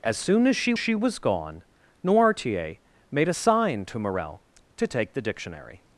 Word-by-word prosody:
As 115 -1 -1
soon 220 +7 +3
as 265 - +4
she 240 - +1
she 230 -1 0
was 230 +1 -1
gone, 80 -2 -3 0.4
Noirtier 180 - +2 0.3
made 150 +5 +1
a 180 - +1
sign 220 - +2
to 115 - -9
Morrel 95 -7 -5 0.3
to - - 0
take - - -3
the - - -4
dictionary. - - -9
160 Hz, 170 wpm, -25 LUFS, -, 0.4 s, as